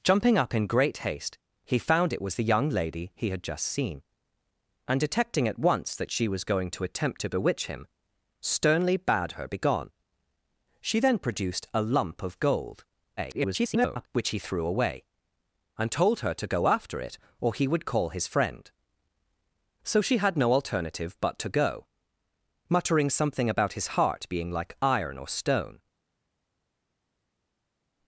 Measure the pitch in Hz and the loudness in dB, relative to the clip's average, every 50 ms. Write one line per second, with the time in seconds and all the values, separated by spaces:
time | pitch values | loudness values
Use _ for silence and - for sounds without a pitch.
0 | - - 190 202 185 247 233 170 127 - - 110 107 95 - 123 139 147 - - | 4 4 4 6 6 4 4 4 2 2 2 0 2 4 4 4 4 4 0 -2
1 | - 104 78 71 - - - _ _ _ _ _ _ - 127 120 - - 160 170 | -2 -2 -2 -2 -8 -10 -12 _ _ _ _ _ _ 0 0 0 4 4 4 4
2 | 180 160 107 - 98 98 - - 113 110 110 107 131 156 135 95 82 82 73 82 | 4 2 0 -2 -2 -4 -2 0 2 4 4 4 4 2 2 0 0 0 -2 -6
3 | 87 90 _ - 117 101 92 90 - - 78 - - - - - 135 98 76 67 | -8 -8 _ -4 -2 -2 -2 -2 -4 -6 -6 -4 -6 -4 -2 -2 -2 -2 -4 -8
4 | _ _ _ _ _ _ _ _ _ _ _ _ _ _ _ _ _ - 131 139 | _ _ _ _ _ _ _ _ _ _ _ _ _ _ _ _ _ -2 0 0
5 | 151 147 - 233 233 - - 156 127 110 - - 127 175 143 95 - - - - | 0 0 0 -2 -2 0 0 0 0 0 0 2 2 2 2 2 -2 -8 -6 -6
6 | 90 - - - 117 107 95 92 - - 104 92 92 90 - - 92 90 _ - | -6 -4 -2 -2 0 0 0 -2 0 0 0 0 0 -2 -4 -4 -6 -6 _ -2
7 | 156 151 - - - 95 95 92 107 170 - - - - 76 60 - _ _ _ | -2 -2 -2 -4 -6 -2 -2 0 0 0 0 -2 -6 -8 -8 -10 -12 _ _ _
8 | _ _ _ _ _ _ _ _ - - - - - 151 156 170 180 180 185 180 | _ _ _ _ _ _ _ _ -6 -4 -2 2 4 4 4 4 4 2 2 2
9 | _ - 113 98 87 - - - 69 69 - 95 - 147 127 85 62 50 _ _ | _ 2 2 2 0 -4 -6 -10 -8 -8 -6 0 0 0 0 0 -4 -8 _ _
10 | _ _ _ _ _ _ _ _ _ _ _ _ _ _ _ _ - - - 220 | _ _ _ _ _ _ _ _ _ _ _ _ _ _ _ _ -6 0 2 4
11 | 226 262 247 - - 127 107 - 101 90 90 - - _ - 113 107 110 127 143 | 4 4 4 4 0 -2 -2 0 -2 -2 -2 -4 -10 _ -2 0 0 2 2 0
12 | 110 87 85 - 95 92 - _ 139 143 127 85 65 57 53 - - _ _ _ | 0 -2 -6 -6 -8 -8 -4 _ 0 2 2 0 -2 -8 -12 -16 -20 _ _ _
13 | _ _ _ - 85 67 - - 180 196 185 - 233 - - 226 247 - - 120 | _ _ _ -8 -8 -6 -4 -2 -2 -2 0 -2 -2 0 2 0 0 0 -2 -8
14 | - _ - 120 110 - - 98 - - 98 87 80 82 92 113 123 95 67 64 | -10 _ -4 -4 -2 -2 -4 -4 -4 -4 -4 -2 0 0 0 0 0 -2 -2 -8
15 | _ _ _ _ _ _ _ _ _ _ _ _ _ _ _ - 110 113 - 143 | _ _ _ _ _ _ _ _ _ _ _ _ _ _ _ -4 -4 -4 0 2
16 | 175 202 233 - - 92 82 - - - - 87 90 139 202 226 - - - 67 | 2 2 2 0 -2 -4 -2 -2 -4 -2 0 2 2 2 2 0 -2 -8 -8 -8
17 | 62 60 - - _ _ _ _ - 120 107 - 143 135 156 165 - - - 110 | -6 -8 -12 -16 _ _ _ _ -2 -2 0 0 0 0 0 -2 -4 -2 0 0
18 | 90 80 80 90 - - - 143 127 85 60 52 - - _ _ _ _ _ _ | 0 0 -4 -6 -8 -2 0 0 0 0 -4 -10 -18 -20 _ _ _ _ _ _
19 | _ _ _ _ _ _ _ _ _ _ _ _ _ _ _ _ _ - - 208 | _ _ _ _ _ _ _ _ _ _ _ _ _ _ _ _ _ 0 0 0
20 | 196 - 262 202 190 196 175 156 123 120 123 139 - - - 92 85 80 - - | 2 2 0 2 2 0 2 2 2 4 4 2 0 0 -4 -2 -4 -4 -6 -6
21 | 85 87 - _ - 87 - - - 101 - 147 147 95 60 52 - _ _ _ | -8 -8 -4 _ -4 -4 -2 -4 -8 -4 0 0 0 0 -2 -6 -14 _ _ _
22 | _ _ _ _ _ _ _ _ _ _ _ _ _ _ 170 180 - - 160 156 | _ _ _ _ _ _ _ _ _ _ _ _ _ _ 0 0 2 2 2 2
23 | 143 143 - - 156 147 - - 123 113 104 - 104 95 - 104 - - - - | 2 2 0 0 0 0 0 0 0 2 2 2 0 0 0 -6 -8 -2 0 2
24 | 160 98 69 - - _ 90 85 85 87 87 85 87 _ - _ 135 135 131 110 | 2 2 0 -4 -8 _ -4 -4 -2 -2 -2 -4 -4 _ -4 _ 0 2 2 2
25 | 85 71 67 67 69 - - - - - 139 110 69 52 53 - _ _ _ _ | 0 -4 -6 -8 -10 -8 -8 -4 0 0 0 0 0 -4 -12 -20 _ _ _ _
26 | _ _ _ _ _ _ _ _ _ _ _ _ _ _ _ _ _ _ _ _ | _ _ _ _ _ _ _ _ _ _ _ _ _ _ _ _ _ _ _ _
27 | _ _ _ _ _ _ _ _ _ _ _ _ _ _ _ _ _ _ _ _ | _ _ _ _ _ _ _ _ _ _ _ _ _ _ _ _ _ _ _ _
28 | _ | _